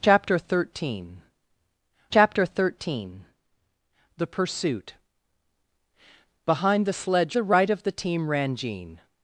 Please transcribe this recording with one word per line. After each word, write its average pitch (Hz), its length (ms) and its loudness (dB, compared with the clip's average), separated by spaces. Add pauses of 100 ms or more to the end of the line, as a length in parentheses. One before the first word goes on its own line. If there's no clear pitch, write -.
CHAPTER 196 360 4
thirteen 104 800 -6 (920)
chapter 208 340 4
thirteen 113 760 -4 (920)
THE 165 120 -4
PURSUIT 170 640 -4 (1500)
Behind 196 400 2
the 190 80 -2
sledge 180 460 0
the 240 100 0
right 190 260 4
of 208 140 -2
the 202 80 -2
team 165 400 -4
ran 139 240 0
Jean. 90 460 -10 (220)